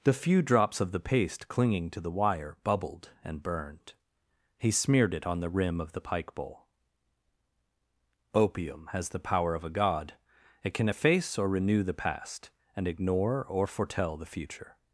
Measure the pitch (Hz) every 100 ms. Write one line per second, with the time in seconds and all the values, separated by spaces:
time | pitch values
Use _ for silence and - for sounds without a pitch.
0 | - 131 170 185 139 120 104 - 92 87
1 | - 131 87 - - - 123 98 85 -
2 | 85 90 104 87 73 - 104 101 - 85
3 | - _ 82 78 87 85 73 76 - _
4 | _ _ _ _ _ _ 117 - - 135
5 | 107 82 87 87 85 95 92 85 80 -
6 | - 87 82 - 67 - _ _ _ _
7 | _ _ _ _ _ _ _ _ _ _
8 | _ _ _ 110 107 - 80 71 80 92
9 | 90 90 - 95 85 82 82 82 101 78
10 | 73 - _ _ _ _ 98 - 110 -
11 | 151 180 - - 98 95 98 107 92 -
12 | 87 73 - - - _ _ - 90 82
13 | 92 92 104 135 - 95 98 - 101 -
14 | 85 78 80 90 78 - - _ _